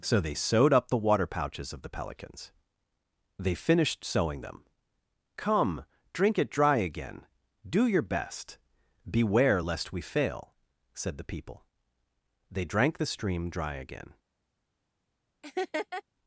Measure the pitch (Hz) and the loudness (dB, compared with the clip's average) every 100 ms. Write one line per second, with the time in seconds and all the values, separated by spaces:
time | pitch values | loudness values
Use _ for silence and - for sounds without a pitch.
0 | - 113 78 73 - 113 135 131 - 120 | 2 2 2 -4 2 4 6 6 4 0
1 | 107 104 87 85 73 - 73 69 - - | 4 4 2 -2 -4 -6 -10 -10 -10 -8
2 | 52 - - - - _ _ _ _ _ | -10 -10 -14 -16 -18 _ _ _ _ _
3 | _ _ _ - 92 90 - 170 151 - | _ _ _ -4 -2 0 4 4 4 -2
4 | - - 82 127 120 - _ _ _ _ | -2 0 0 -2 -10 -14 _ _ _ _
5 | _ _ _ - 202 214 120 76 - _ | _ _ _ -6 0 2 2 0 -10 _
6 | _ - 202 202 147 - 147 135 90 76 | _ 0 2 2 0 4 4 4 2 -4
7 | 65 50 - _ _ _ 92 160 247 185 | -10 -12 -18 _ _ _ -2 2 4 2
8 | 101 90 57 - - - _ _ _ _ | 0 -4 -4 -10 -14 -20 _ _ _ _
9 | - 117 113 107 135 95 85 82 - 92 | -2 0 4 4 6 4 0 -4 -4 -8
10 | - 147 117 65 - _ _ _ _ - | -4 -2 -2 -4 -14 _ _ _ _ -8
11 | 95 69 - 80 - 57 _ _ _ _ | -8 -8 -8 -10 -10 -18 _ _ _ _
12 | _ _ _ _ _ 92 82 101 135 - | _ _ _ _ _ -6 -2 2 2 0
13 | 156 - 101 87 85 85 76 69 64 - | -6 -2 -2 0 -2 -4 -4 -6 -10 -14
14 | - - _ _ _ _ _ _ _ _ | -14 -20 _ _ _ _ _ _ _ _
15 | _ _ _ _ 302 370 381 311 - 370 | _ _ _ _ -10 -6 -4 -6 -8 -10
16 | _ _ | _ _